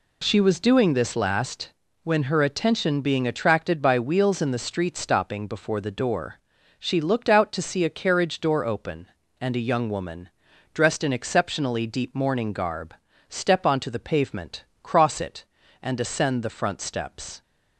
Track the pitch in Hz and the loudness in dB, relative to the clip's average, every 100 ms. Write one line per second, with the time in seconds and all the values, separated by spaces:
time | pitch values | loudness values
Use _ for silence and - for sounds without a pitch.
0 | _ _ - 208 190 175 233 262 196 127 | _ _ 2 4 4 4 4 6 6 2
1 | 120 117 98 101 123 - - _ _ _ | 0 0 0 0 -4 -8 -14 _ _ _
2 | 165 160 135 156 143 - 226 233 165 143 | -2 -2 2 2 2 2 0 2 0 0
3 | 139 135 123 120 175 160 - 165 135 127 | 0 0 0 0 2 2 2 2 2 2
4 | 120 180 202 185 147 123 - - 175 - | 2 2 2 2 -2 -2 -4 -2 -2 -4
5 | - 117 90 104 104 110 - 107 101 98 | 0 0 0 -6 -6 -8 -4 -4 -4 -4
6 | 131 98 69 - _ _ _ _ - 175 | -2 -2 -6 -14 _ _ _ _ -2 0
7 | 151 233 - 214 208 - - 190 160 - | 2 0 4 4 4 -4 -6 -2 -2 0
8 | 190 180 175 - 160 156 117 104 - 80 | 0 2 0 -2 0 0 0 -4 -6 -12
9 | 90 _ _ _ 127 123 117 120 117 101 | -16 _ _ _ -4 -2 0 -2 -2 -4
10 | 87 82 92 _ _ _ _ - 156 - | -6 -10 -16 _ _ _ _ 2 2 2
11 | 151 123 - 175 - - 135 117 113 127 | -2 -2 0 0 0 -4 -2 -2 -2 -4
12 | 123 135 135 131 110 98 90 80 80 - | -4 -2 -2 -2 -4 -4 -4 -6 -12 -18
13 | _ _ _ - - 185 160 135 127 113 | _ _ _ -6 2 2 2 0 -4 -10
14 | - 156 131 98 82 - _ _ - 170 | -2 0 0 -6 -12 -16 _ _ 0 4
15 | 156 - - - _ _ _ _ 127 123 | 4 2 -10 -10 _ _ _ _ -6 -4
16 | 117 - 143 127 110 - 110 95 - 90 | -4 0 0 0 -4 -4 -4 -4 -6 -6
17 | 76 - - - _ _ _ | -8 -12 -16 -16 _ _ _